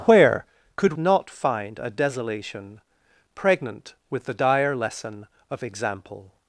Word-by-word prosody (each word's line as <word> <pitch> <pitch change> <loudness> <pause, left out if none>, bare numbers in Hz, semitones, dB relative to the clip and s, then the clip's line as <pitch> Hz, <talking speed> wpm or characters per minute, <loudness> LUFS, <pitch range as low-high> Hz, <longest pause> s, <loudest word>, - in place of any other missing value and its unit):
Where 225 -3 +8 0.3
could 195 -4 +3
not 185 +3 +3
find 110 -3 -3
a 120 - -7
desolation 105 -5 -5 0.5
pregnant 145 - 0 0.2
with - - -5
the - - -6
dire 135 +2 +3
lesson 110 -3 -7 0.2
of - - -8
example? 95 0 -8
120 Hz, 120 wpm, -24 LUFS, 105-140 Hz, 0.5 s, Where